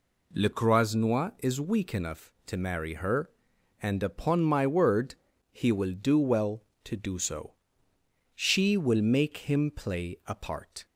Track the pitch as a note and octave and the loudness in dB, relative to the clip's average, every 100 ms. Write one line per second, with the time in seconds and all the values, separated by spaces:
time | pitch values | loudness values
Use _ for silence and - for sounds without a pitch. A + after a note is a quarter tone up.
0 | _ _ _ - G2+ - A2+ A2+ A2+ A2 | _ _ _ -4 -4 -2 2 2 2 0
1 | A2 A#2+ E3 - C3 B2+ D#3 A3+ F#3 G#2+ | 0 -2 -4 -6 -6 -4 -4 -4 -2 -6
2 | E2 D#2+ - _ - F#2+ F#2 E2+ D#2+ D#2+ | -6 -10 -16 _ -10 0 2 2 -2 -2
3 | F#2 B2+ E3 _ _ _ _ _ G#2+ G2 | 2 2 0 _ _ _ _ _ 0 2
4 | G2 - - E3+ D#3+ C#3+ C3+ E3 C#3+ G#2 | 0 0 2 4 4 4 2 4 4 4
5 | C3 - _ _ _ - B2 G2+ F#2+ F#2 | 0 -10 _ _ _ -2 0 2 -2 -2
6 | C3+ D3+ C3+ A2+ G#2 G#2+ _ _ - G#2+ | 0 2 2 0 0 -6 _ _ -12 -8
7 | G2+ F2+ - D2+ - _ _ _ _ _ | -8 -6 -6 -8 -12 _ _ _ _ _
8 | _ _ _ - - - G3 G#3 C#3 A2 | _ _ _ -6 -2 2 2 0 2 2
9 | G#2+ C3 D3+ - - C#3+ D3 - A2+ F2 | 2 2 0 -4 -4 -2 -2 -4 -6 -6
10 | F2 F2+ - - - D#2 - - - | -6 -12 -12 -12 -8 -12 -12 -20 -20